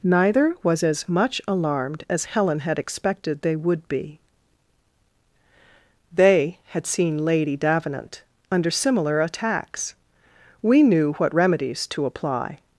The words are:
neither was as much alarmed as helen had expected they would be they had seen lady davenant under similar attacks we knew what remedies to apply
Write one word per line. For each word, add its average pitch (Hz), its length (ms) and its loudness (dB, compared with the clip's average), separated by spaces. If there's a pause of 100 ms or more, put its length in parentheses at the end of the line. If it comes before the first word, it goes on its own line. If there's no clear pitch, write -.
neither 208 600 2
was 165 200 0
as 156 240 -2
much 185 400 -2
alarmed 151 600 -2
as 175 160 -2
helen 185 340 -2
had 151 200 -4
expected 156 640 -6
they 160 140 -2
would 160 320 -2
be 147 320 -6 (1900)
they 180 540 4
had - 180 -6
seen 156 380 -2
lady 156 320 0
davenant 151 680 -2 (280)
under 170 200 0
similar 156 500 0
attacks - 720 -6 (680)
we 262 220 6
knew 160 300 4
what 151 220 0
remedies 156 540 0
to 147 180 -4
apply 131 540 -6 (180)